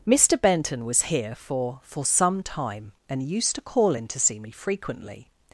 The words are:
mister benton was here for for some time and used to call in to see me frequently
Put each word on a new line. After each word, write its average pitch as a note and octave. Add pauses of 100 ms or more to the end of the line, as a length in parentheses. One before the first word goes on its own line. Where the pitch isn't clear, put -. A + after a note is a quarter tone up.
mister C#4
benton D#3+
was A#2
here A#2+
for B2+
for C#3+
some F#3+
time G#2+ (140)
and C3+
used F3
to -
call G#3
in A#2
to C3
see G#2+
me G#2+
frequently - (260)